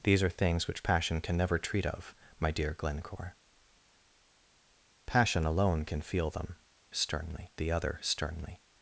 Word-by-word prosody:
"These 100 -2 +6
are 95 - +5
things 85 -1 +1
which - - -5
passion 85 -1 +2
can 85 +1 -1
never 90 -1 +3
treat 95 +3 -1
of, - - -5 0.2
my 80 -1 +2
dear 75 0 -1
Glencore." 85 +3 -6 1.7
"Passion 105 -9 +4
alone 80 -1 +3
can 75 -2 -4
feel 85 -1 -1
them," - - -8 0.4
sternly 85 +4 -2
the 80 +1 -1
other, 85 +1 -1
sternly. - - -2
85 Hz, 145 wpm, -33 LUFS, 80-90 Hz, 1.7 s, These